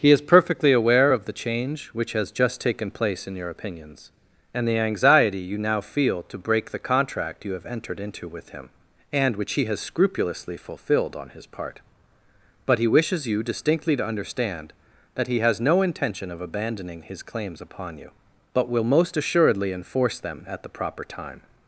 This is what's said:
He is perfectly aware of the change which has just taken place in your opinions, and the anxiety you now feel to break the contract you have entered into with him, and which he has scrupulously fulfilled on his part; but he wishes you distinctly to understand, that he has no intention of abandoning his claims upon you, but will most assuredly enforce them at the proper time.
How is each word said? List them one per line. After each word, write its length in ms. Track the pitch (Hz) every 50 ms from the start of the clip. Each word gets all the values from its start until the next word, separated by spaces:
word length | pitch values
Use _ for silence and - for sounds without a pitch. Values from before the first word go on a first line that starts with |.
He 80 | - 147
is 120 | 147 139
perfectly 500 | 147 - 175 180 175 - 170 - - 143
aware 420 | 131 120 110 117 120 127 135 143
of 140 | 135 110 92
the 80 | -
change 560 | 104 - - 117 117 117 123 135 151 147 - -
which 240 | - 113 117 -
has 180 | - 110 104 -
just 300 | _ - 127 120 - -
taken 280 | - 127 110 - 107 98
place 380 | - - 117 104 95 - -
in 80 | 101 98
your 140 | 92 90 87
opinions, 640 | 82 - - 104 87 82 76 76 76 - - - _ _ _ _ _ _ _ _ -
and 100 | 123 120
the 140 | 117 113 113
anxiety 600 | 113 110 110 90 120 135 151 151 123 104 95 95
you 200 | 90 92 101 107
now 220 | 104 107 110 104
feel 420 | - - - 147 143 120 95 87 - _
to 100 | - 98
break 320 | 92 - 113 113 107 -
the 80 | - 104
contract 680 | - - 127 131 139 - - 101 85 82 - _ -
you 60 | 101
have 160 | 95 87 -
entered 320 | - 120 113 - - 90 98
into 300 | 101 104 - - - 85
with 220 | 82 82 - -
him, 200 | - 73 67 64 _ _ _ _ _ _ _ _
and 240 | - 143 135 131 107
which 200 | 98 104 - -
he 100 | 147 120
has 160 | 110 107 -
scrupulously 760 | - - - 156 185 190 190 - 98 87 82 - - - 87
fulfilled 600 | 82 - - 82 - _ - 147 131 92 73 69
on 140 | 76 69 -
his 160 | - 82 -
part; 340 | _ - - 82 69 - - _ _ _ _ _ _ _ _ _ _ _ _ _ _ _ _ _
but 140 | - 127 107
he 80 | 117
wishes 400 | 113 117 151 156 - 185 165 135
you 160 | 120 104 104
distinctly 540 | 113 120 110 - - 151 160 156 - 165 147
to 100 | 120 104
understand, 680 | 110 110 101 98 - - - 123 104 87 80 76 76 - _ _ _ _ _ _ _ _
that 120 | 123 123
he 140 | 123 123 117
has 180 | 110 117 107 -
no 240 | 117 135 170 190
intention 480 | 190 180 - - 147 120 95 - 95 90
of 100 | 85 82
abandoning 640 | 90 85 82 101 107 113 113 98 92 90 85 82
his 180 | 82 - 98 87
claims 400 | - - - 117 107 95 82 -
upon 360 | 90 - - - 95 87 80
you, 160 | 73 69 - _ _ _ _ _ _ _ _
but 160 | _ 127 123 123
will 160 | 120 117 110
most 320 | 117 135 160 180 - -
assuredly 560 | 156 143 - - 175 165 135 107 98 98 98
enforce 480 | 92 90 87 - - 131 127 117 - -
them 240 | - 85 78 71 92
at 160 | 95 98 -
the 80 | - -
proper 320 | - - 92 82 - -
time. 400 | 76 - - - 80 71 67 - - _ _ _ _